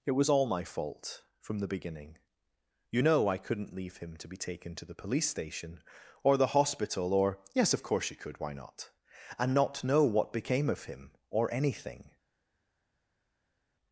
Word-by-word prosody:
It 140 - 0
was 140 +3 +3
all 135 -2 +5
my 90 -5 -1
fault - - -8
from 105 -1 -6
the 100 - -2
beginning. 80 -5 -8 0.7
You 120 +2 +2
know 155 -6 +5
I 95 -1 +2
couldn't 105 +1 -5
leave 95 -1 -8
him 85 -1 -11
to 80 - -13
be 95 - -11
taken 90 -2 -7
to - - -9
the - - -14
police - - 0
station, 80 +1 -7 0.4
or 140 0 +6
the 135 0 +3
hospital, 110 -10 +2
or" 95 0 +3
"Yes, - - +5
of - - -1
course - - 0
you - - -12
could! - - -12
Why 75 -1 -5
not?" 65 -3 -13 0.5
"And 125 +1 +1
not 140 0 +2
know 145 +4 +5
what 105 -5 +2
became 130 +5 0
of - - -3
him, 70 +1 -14
or 115 +2 0
anything? 140 +2 -3
105 Hz, 175 wpm, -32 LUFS, 90-135 Hz, 0.7 s, or